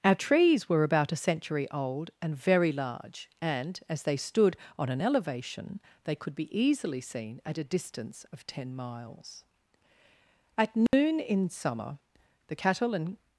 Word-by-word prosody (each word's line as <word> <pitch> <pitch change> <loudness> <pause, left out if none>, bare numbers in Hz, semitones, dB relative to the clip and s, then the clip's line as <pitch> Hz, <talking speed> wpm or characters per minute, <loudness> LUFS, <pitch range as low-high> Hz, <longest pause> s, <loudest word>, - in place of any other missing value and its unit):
Our 195 0 +8
trees 305 - +5
were 160 -3 +5
about 150 -2 +3
a 165 - -1
century 155 -2 -2
old 140 +2 -5
and 160 -2 -3
very 175 +4 +4
large, 135 -4 -8
and, 160 +2 -3
as 160 -3 -4
they 145 -2 0
stood 200 +7 +3 0.2
on 145 -3 -2
an 130 0 -2
elevation, 195 - -2 0.2
they 155 - -3
could 145 - -10
be 155 +4 -7
easily 235 - +1
seen 120 -2 -10
at 155 +1 -6
a 160 - -3
distance 175 +5 -6
of - - -17
ten 130 -2 -9
miles. 120 -2 -12 1.1
At 220 +1 +2
noon 270 +8 +5
in 195 -9 0
summer 140 -3 -5 0.5
the 155 - -7
cattle 190 +8 +1
and 185 +2 -4
160 Hz, 155 wpm, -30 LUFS, 140-195 Hz, 1.1 s, Our